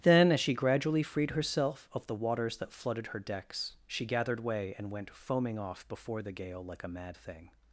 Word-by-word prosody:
Then, 175 0 +11
as 150 - +6
she 140 +1 +4
gradually 140 +5 +4
freed 150 0 0
herself 145 -3 0
of - - -5
the 110 - -3
waters 115 +1 0
that - - -7
flooded 115 -2 -4
her 110 - -6
decks, 95 -1 -5
she - - -3
gathered 120 0 +1
way 105 -4 -2
and 105 -1 -7
went 100 -1 -8
foaming 125 -4 -2
off 95 -2 -8
before 110 -2 -6
the 100 -1 -8
gale 90 -1 -9
like 90 -1 -11
a - - -6
mad 90 0 -10
thing. 85 +2 -15
115 Hz, 210 wpm, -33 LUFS, 100-135 Hz, -, Then